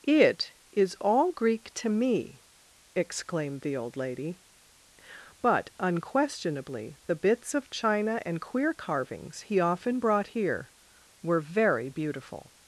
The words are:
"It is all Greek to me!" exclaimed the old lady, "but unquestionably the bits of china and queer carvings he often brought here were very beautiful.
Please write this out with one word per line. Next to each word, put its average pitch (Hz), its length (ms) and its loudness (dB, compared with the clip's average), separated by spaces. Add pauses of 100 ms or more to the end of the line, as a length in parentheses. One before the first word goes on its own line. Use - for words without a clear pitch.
"It 277 500 6 (180)
is 190 280 2
all 254 320 4
Greek 226 440 0
to - 140 -2
me!" 214 520 0 (540)
exclaimed 151 640 -4
the 139 160 -4
old 120 180 -6
lady, 131 440 -6 (1000)
"but 202 380 2
unquestionably 165 1160 -2 (100)
the 175 80 2
bits 208 380 0
of 285 160 -2
china 214 560 0
and 170 160 -4
queer 285 320 -2
carvings - 680 -6
he 196 180 0
often 180 400 0
brought 214 280 2
here 175 440 -2 (520)
were 165 180 2
very 151 480 2
beautiful. 143 600 -8 (160)